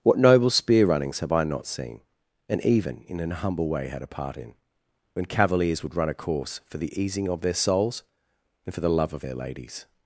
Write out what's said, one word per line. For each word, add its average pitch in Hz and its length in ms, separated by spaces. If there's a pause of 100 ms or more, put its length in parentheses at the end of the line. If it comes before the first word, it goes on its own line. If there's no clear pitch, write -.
What - 140
noble 127 320
spear 113 380
runnings 71 320
have 78 120
I 82 120
not 73 240
seen, 58 340 (480)
and 110 160
even 90 420
in 87 120
an 82 120
humble 85 380
way 69 180
had 65 140
a - 60
part 69 280
in, 58 200 (580)
when 90 120
cavaliers 90 580
would 73 120
run 80 140
a 73 60
course 73 500
for - 140
the - 200
easing 98 300
of 85 120
their 90 120
souls 101 500 (640)
and 90 80
for - 80
the 85 80
love 80 240
of 71 120
their 65 140
ladies! 64 520 (200)